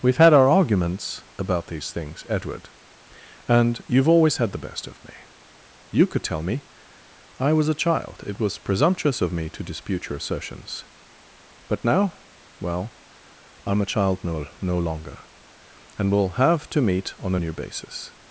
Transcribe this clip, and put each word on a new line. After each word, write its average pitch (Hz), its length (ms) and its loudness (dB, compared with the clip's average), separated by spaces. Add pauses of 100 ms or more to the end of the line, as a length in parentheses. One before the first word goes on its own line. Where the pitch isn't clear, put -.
"We've 127 160 2
had 165 160 8
our 135 160 8
arguments 104 760 0 (120)
about 92 300 -2
these 78 240 -8
things, 80 360 -10
Edward, 90 420 -6 (800)
and 120 380 4
you've 131 240 4
always 160 280 4
had 110 140 0
the 76 160 -8
best - 200 -10
of 62 180 -18
me - 80 -20 (800)
you 147 140 6
could - 160 -4
tell 80 180 -4
me 98 220 -4 (760)
I 143 140 0
was 156 160 2
a 151 160 -2
child, - 420 -2
it 101 140 -8
was 104 180 0
presumptuous 139 640 0
of 87 120 0
me 82 160 -4
to - 140 -10
dispute 85 440 -6
your - 100 -6
assertions. - 680 -8 (840)
But - 160 -2
now 185 300 2 (460)
well, 90 340 -4 (720)
I'm 101 160 2
a 98 100 -2
child 95 340 0
no 80 220 -4 (160)
no 90 160 0
longer, 80 420 -4 (760)
and 98 160 0
we'll 98 300 0
have 156 260 2
to 151 120 0
meet 95 380 0
on 95 160 -2
a 87 40 2
new 82 180 -2
basis." - 580 -12 (180)